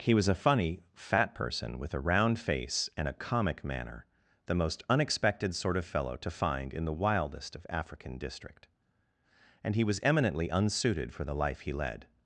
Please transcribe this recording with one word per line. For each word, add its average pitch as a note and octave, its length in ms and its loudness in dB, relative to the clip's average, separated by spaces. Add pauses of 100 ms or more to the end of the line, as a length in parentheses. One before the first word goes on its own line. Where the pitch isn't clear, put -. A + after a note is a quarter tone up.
He A#2 140 6
was G2+ 120 6
a F#2+ 60 6
funny, F#2+ 460 2 (160)
fat - 400 0
person A#1+ 420 -4
with C#2+ 160 -6
a C#2+ 60 -2
round G2+ 400 4
face - 580 -2
and D#2 100 0
a C2+ 60 -2
comic G#2 500 -2
manner, A#1+ 440 -6 (400)
the F#2 80 2
most E2 340 0
unexpected A2 640 0
sort F#2 240 -2
of F2 80 -2
fellow C2 300 -2
to - 160 -6
find C2+ 420 -2
in D#2+ 120 -4
the D#2+ 60 0
wildest D#2+ 640 -2
of - 140 -14
African D2+ 480 -6
district; - 500 -10 (960)
and G#2+ 120 0
he A2+ 80 4
was G#2 180 2
eminently A2 480 4
unsuited F#2 640 2
for - 100 -6
the C#2+ 120 -2
life D2 260 -2
he D2 100 -4
led. C2+ 360 -6 (180)